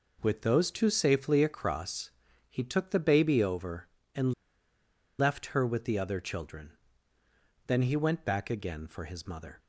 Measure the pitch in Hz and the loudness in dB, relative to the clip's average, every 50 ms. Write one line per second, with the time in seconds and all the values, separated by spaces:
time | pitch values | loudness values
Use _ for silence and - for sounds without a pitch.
0 | _ _ _ - - 110 101 - - 113 117 170 180 - - - 226 214 - - | _ _ _ -2 0 0 0 2 2 4 4 4 2 0 0 2 2 2 2 2
1 | - 143 139 135 - - 151 143 151 151 - - - 92 73 76 90 - - - | 4 4 2 2 2 2 4 4 4 2 0 -4 -4 -4 -4 -2 -6 -8 -8 -10
2 | - - _ _ _ _ _ _ _ _ _ - 123 127 - 190 185 - - 190 | -10 -12 _ _ _ _ _ _ _ _ _ -8 -6 -2 -2 -2 -2 0 -2 0
3 | 151 170 147 151 156 156 147 120 104 95 92 90 92 90 85 87 - _ _ _ | 4 6 6 6 6 4 4 4 4 2 0 -4 -6 -8 -8 -8 -12 _ _ _
4 | _ _ _ 139 131 131 123 _ _ _ _ _ _ _ _ _ _ _ _ _ | _ _ _ -2 0 0 -2 _ _ _ _ _ _ _ _ _ _ _ _ _
5 | _ _ _ - 139 143 - - - - - 139 127 120 120 113 - - 110 98 | _ _ _ 0 0 0 0 -2 -14 -4 -2 0 0 0 -2 -2 -2 -2 -2 0
6 | 95 90 101 92 - - - 87 78 - - 78 76 76 _ _ _ _ _ _ | 0 -2 -4 -4 -4 -6 -8 -8 -8 -10 -14 -16 -16 -18 _ _ _ _ _ _
7 | _ _ _ _ _ _ _ _ _ _ _ _ _ - 127 127 127 127 143 151 | _ _ _ _ _ _ _ _ _ _ _ _ _ -2 0 0 2 2 0 0
8 | 151 156 165 - - - 98 101 - - 120 104 95 90 80 78 78 80 - - | 2 0 0 0 -2 -2 -2 -2 -2 -4 -6 -4 -4 -6 -6 -6 -10 -10 -10 -10
9 | 82 76 90 80 - 95 85 80 78 73 - - _ | -10 -8 -10 -12 -10 -10 -10 -10 -12 -16 -18 -18 _